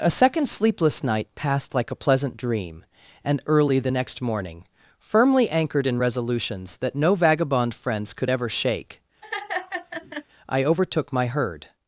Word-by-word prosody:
A -, -, +5 dB
second 260 Hz, -, +3 dB
sleepless 205 Hz, -8 st, +1 dB
night 110 Hz, -1 st, -1 dB
passed 140 Hz, -2 st, -2 dB
like 120 Hz, -2 st, 0 dB
a -, -, -4 dB
pleasant 135 Hz, -1 st, +1 dB
dream, 100 Hz, -10 st, -5 dB, 0.4 s
and 145 Hz, 0 st, 0 dB
early 150 Hz, -3 st, +4 dB
the 130 Hz, 0 st, 0 dB
next 130 Hz, 0 st, -2 dB
morning, 95 Hz, -8 st, -5 dB, 0.3 s
firmly 245 Hz, +2 st, +4 dB
anchored 150 Hz, -4 st, 0 dB
in 125 Hz, -2 st, +1 dB
resolutions 120 Hz, -7 st, -2 dB
that 130 Hz, 0 st, -3 dB
no 160 Hz, +8 st, +3 dB
vagabond 155 Hz, -, +3 dB
friends 110 Hz, -4 st, -5 dB
could 130 Hz, -, -3 dB
ever 125 Hz, -2 st, 0 dB
shake, 110 Hz, -, -2 dB, 1.5 s
I 135 Hz, 0 st, +1 dB
overtook 160 Hz, -2 st, +1 dB
my 125 Hz, -1 st, +1 dB
herd. 120 Hz, -, -3 dB
130 Hz, 145 wpm, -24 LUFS, 120-155 Hz, 1.5 s, A